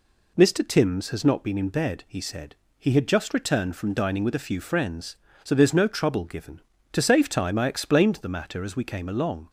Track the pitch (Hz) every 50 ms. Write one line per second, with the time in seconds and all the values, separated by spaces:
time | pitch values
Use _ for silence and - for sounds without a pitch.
0 | _ _ _ _ _ _ _ - 185 - - - - - - 165 117 92 90 95
1 | - - - 107 - 143 123 - - 107 98 98 98 95 95 151 165 123 85 73
2 | - _ - 95 - - - 85 76 71 - _ _ _ _ _ - 143 123 143
3 | 139 - 190 214 - - - 254 - - 151 113 92 90 87 - - 104 98 -
4 | 101 95 95 98 101 117 127 143 - - 104 90 - - - 175 143 92 82 85
5 | - - - _ _ _ _ _ _ - 147 135 143 139 - 170 196 214 - -
6 | - 151 135 104 85 85 - 80 - - 73 82 _ _ _ _ _ _ - 165
7 | 143 - 240 311 285 - - - 92 90 95 110 120 135 - - - _ 147 147
8 | 190 220 185 - - 95 90 85 82 - - 90 92 101 - 131 113 - - 95
9 | 87 90 98 117 156 170 117 80 78 -